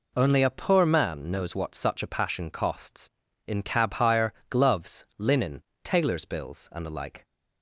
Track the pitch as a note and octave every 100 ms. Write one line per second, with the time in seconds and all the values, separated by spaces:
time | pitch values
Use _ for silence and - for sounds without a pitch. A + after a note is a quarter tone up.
0 | _ B2+ C3+ C#3 C3 - - F#3+ E3+ D#3
1 | G2+ D2+ D#2 F#2+ F2+ G2 F2 - A2+ -
2 | - - G2+ - E2 - F#2+ - - -
3 | - _ _ _ - G#2 - A#2+ A2+ -
4 | A#2+ A2+ A2+ _ _ B2 C#3 F#2+ E2 -
5 | - - G#2+ C#3+ F2 C#2 _ _ - F3+
6 | D3+ E2 - E2 C2 D2 - E2 D#2+ D2+
7 | C#2+ - _ _ _ _